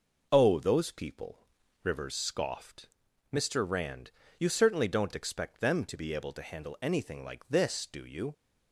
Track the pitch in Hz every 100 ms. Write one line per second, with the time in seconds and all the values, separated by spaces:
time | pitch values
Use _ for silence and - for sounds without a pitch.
0 | _ _ _ 139 117 82 90 139 170 -
1 | 78 - 50 - _ _ _ _ 92 73
2 | 67 - - - 69 62 - - - _
3 | _ _ _ 143 - 135 92 92 76 64
4 | 62 _ - _ 170 - 226 175 110 107
5 | 101 - - - 82 _ 120 180 - -
6 | 80 76 71 71 - 78 73 69 139 175
7 | - 71 65 - - 151 165 - - 73
8 | 64 69 127 151 _ _ _